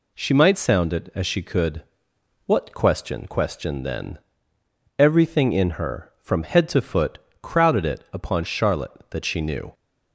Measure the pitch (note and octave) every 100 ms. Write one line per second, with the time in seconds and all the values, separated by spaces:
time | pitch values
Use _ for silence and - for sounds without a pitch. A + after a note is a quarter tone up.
0 | _ - - C3+ E3+ G3+ - G2 E2+ E2+
1 | - - F#2 G2 F2 F#2+ E2 D#2 - _
2 | _ _ _ _ - G#3 - - G2+ D#2+
3 | - A#1+ - - D#2 - E2 C#2 C2+ A#1
4 | G1+ D#2+ _ _ _ _ _ _ _ -
5 | D3 D#3+ E3 - B2+ F2+ F2+ E2 D2+ A#1
6 | - _ - F2+ D#2+ F3 D#3+ C#3 - F2+
7 | D2 - _ _ - E3 E3 A#2+ D#2 B1
8 | _ G2 - F2+ E2 - G#2+ E2 - -
9 | _ E2 - E2+ D#2 C#2 - _ _ _
10 | _